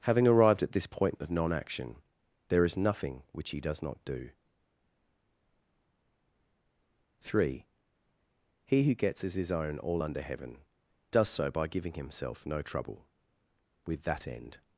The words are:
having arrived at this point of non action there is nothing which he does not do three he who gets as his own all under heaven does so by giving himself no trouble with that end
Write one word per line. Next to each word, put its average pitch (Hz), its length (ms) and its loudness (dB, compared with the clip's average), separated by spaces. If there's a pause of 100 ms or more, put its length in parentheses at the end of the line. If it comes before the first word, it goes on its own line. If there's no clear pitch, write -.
having 120 220 6
arrived 110 360 8
at - 80 -2
this 92 160 0
point - 340 0
of 73 80 -10
non 85 240 0
action 64 440 -6 (520)
there 87 160 6
is 85 100 0
nothing 87 460 -2 (100)
which 76 200 -10
he 73 100 -6
does 76 220 -4
not 71 200 -8
do 64 280 -8 (3000)
three 69 460 0 (1000)
he 135 180 4
who 131 120 4
gets - 280 -2
as 90 120 -4
his 92 160 -2
own 78 280 -2
all 87 220 -2
under 73 200 -4
heaven 65 380 -10 (520)
does 110 160 4
so 73 220 -2
by 80 180 -2
giving 85 260 -6
himself 67 520 -8
no 76 160 -4
trouble - 480 -8 (760)
with 80 180 -4
that 76 240 -4
end 60 320 -12 (180)